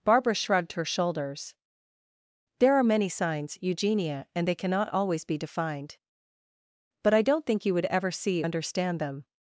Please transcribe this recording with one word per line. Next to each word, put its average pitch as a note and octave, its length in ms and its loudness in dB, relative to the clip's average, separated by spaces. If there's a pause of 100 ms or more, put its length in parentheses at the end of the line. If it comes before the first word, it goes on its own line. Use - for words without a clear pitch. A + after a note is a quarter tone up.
Barbara A#3+ 300 4
shrugged F#3 400 0
her E3 120 -4
shoulders. D#3 680 -4 (1040)
"There C4 160 6
are C4+ 80 4
many A3 260 2
signs, D#3 520 -4
Eugenia, F3+ 720 -2
and F3 140 0
they F3 80 0
cannot F#3+ 360 -2
always F#3 340 -2
be D#3 120 -4
defined. D3+ 600 -6 (1040)
But G#3 100 4
I A3 80 4
don't C#4+ 240 2
think G#3+ 200 0
you G3 80 2
would F3 120 2
ever F#3 260 0
see F3 320 -2
understand E3 600 -2
them." C#3 260 -6 (220)